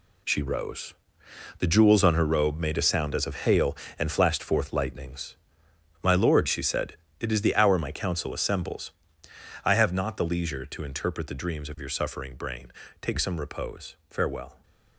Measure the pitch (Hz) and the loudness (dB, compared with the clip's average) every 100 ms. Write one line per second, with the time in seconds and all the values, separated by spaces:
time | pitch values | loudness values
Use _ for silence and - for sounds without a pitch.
0 | _ _ - - 67 62 50 - - - | _ _ -4 -2 -2 -4 -4 -8 -12 -16
1 | _ _ - - - - 87 90 107 107 | _ _ -20 -18 -18 -2 4 8 8 8
2 | 90 80 78 78 76 76 80 76 - 85 | 6 6 4 4 2 0 -2 0 0 0
3 | 76 71 76 71 - 95 73 69 - - | 0 -2 -4 -4 2 4 2 -2 -14 -6
4 | 78 - 87 80 - 78 71 78 69 64 | -2 2 2 2 0 0 0 -2 -2 -6
5 | 64 67 - - _ _ _ _ _ _ | -12 -12 -14 -16 _ _ _ _ _ _
6 | 92 92 117 151 76 - - 57 55 - | 2 4 6 4 2 -2 -2 -2 -4 -10
7 | _ _ 113 107 101 101 104 92 73 69 | _ _ 0 2 2 4 4 4 0 -4
8 | 98 87 - 67 - 98 85 - - _ | -2 -2 -4 -4 -2 -2 -2 -8 -12 _
9 | _ _ - - - - 95 101 107 92 | _ _ -20 -20 -18 -6 0 2 2 2
10 | 101 107 85 87 82 67 67 - 71 69 | -2 -2 -2 0 -2 -6 -8 -8 -8 -4
11 | 90 85 80 69 85 78 73 73 69 - | -4 -4 -8 -6 -6 -6 -8 -10 -8 -4
12 | 76 - 67 65 71 60 - - - _ | -4 -4 -10 -10 -8 -10 -14 -20 -20 _
13 | - 107 - 85 71 - 60 50 - - | -4 -2 -2 -2 -4 -6 -8 -8 -16 -20
14 | _ - 80 65 64 - _ _ _ | _ -2 -2 -2 -10 -16 _ _ _